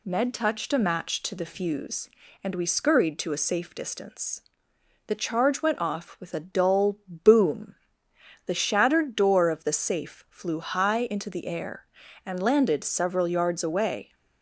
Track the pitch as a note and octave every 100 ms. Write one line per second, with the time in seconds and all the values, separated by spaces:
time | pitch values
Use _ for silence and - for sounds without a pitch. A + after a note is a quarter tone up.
0 | G3 F3+ B3 - A3 A3 - C#4 F#3+ E3+
1 | - - - E3 E3 - F3+ C#3+ - -
2 | - _ - - G3 F3+ E3+ - C#4+ D#4
3 | E3 D3 E3+ D3 - F3 F3 - - -
4 | - - - - _ _ _ _ _ _
5 | - G#3+ - A#3 C4+ C#4 D#4+ - E3+ D#3
6 | - - F3 D#3 F3+ - F#3 G3 G3+ G3+
7 | - E3 - A3+ F3 B2+ - - _ _
8 | _ _ - - - F3 - G#3 A#3+ D#4+
9 | D4+ G#3+ G3 F#3+ E3+ D#3 D3+ D3+ - F3
10 | - - _ - F3+ D#3+ - F3+ G3 A3+
11 | A#3+ G3+ G3+ F3 - E3+ E3+ - _ -
12 | - - - F#3 G3+ D4 A#3 D3 - -
13 | F3 F3+ F3 F3 F3 E3+ E3+ F3 G#3+ A2+
14 | - _ _ _